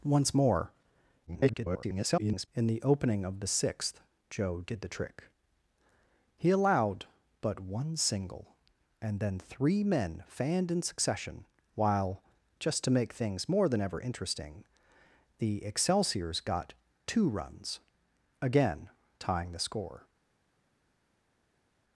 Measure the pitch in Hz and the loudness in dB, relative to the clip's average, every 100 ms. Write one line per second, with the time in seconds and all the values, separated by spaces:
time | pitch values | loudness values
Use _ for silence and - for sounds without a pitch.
0 | 147 143 135 139 135 90 - _ _ _ | 4 4 4 4 6 4 0 _ _ _
1 | _ _ - 87 135 - 113 92 107 95 | _ _ -12 2 2 2 -4 -2 -2 -2
2 | 107 - 107 98 - - 113 113 131 143 | 0 2 2 -2 -4 0 0 2 2 2
3 | 131 104 92 98 101 - 120 - - - | 2 0 -2 -4 -4 0 -2 -2 -8 -8
4 | _ _ _ - 95 87 87 107 87 - | _ _ _ -4 -2 -2 -6 -8 -8 -8
5 | - - - _ _ _ _ _ _ _ | -8 -10 -20 _ _ _ _ _ _ _
6 | _ _ _ _ 165 190 196 165 107 92 | _ _ _ _ 2 4 4 4 4 0
7 | - _ _ _ 113 95 95 104 151 160 | -12 _ _ _ -4 -2 -6 -4 -4 -2
8 | - 101 95 65 - _ _ _ _ _ | 0 0 -4 -10 -16 _ _ _ _ _
9 | 110 101 107 92 - - 139 202 202 160 | -4 -2 -2 -2 -8 0 2 2 2 2
10 | 90 80 - - 135 180 180 170 - - | 0 -6 -14 -4 0 0 0 -2 -2 -2
11 | - 101 - 80 - _ _ - 107 101 | -2 -2 -6 -12 -16 _ _ 2 4 4
12 | 95 95 _ _ _ _ 160 - - 127 | 0 -4 _ _ _ _ -4 0 2 2
13 | 113 - 110 92 - 190 180 113 98 - | 2 -2 -2 -2 -2 2 2 2 0 -2
14 | 127 - 92 - 76 82 - _ _ _ | -6 -6 -6 -6 -8 -14 -20 _ _ _
15 | _ _ _ _ 110 104 104 - - 196 | _ _ _ _ -2 -2 -4 -2 2 4
16 | 196 101 85 82 - 87 - - _ _ | 2 -2 -2 -4 -2 -2 -4 -16 _ _
17 | - 233 185 101 69 - - - _ _ | -4 2 2 0 -6 -12 -12 -12 _ _
18 | _ _ _ _ 135 143 123 78 95 _ | _ _ _ _ 2 4 4 0 -10 _
19 | _ _ - 87 87 82 - 110 95 - | _ _ -2 -2 -2 -6 -6 -4 -8 -12
20 | - _ _ _ _ _ _ _ _ _ | -20 _ _ _ _ _ _ _ _ _
21 | _ _ _ _ _ _ _ _ _ | _ _ _ _ _ _ _ _ _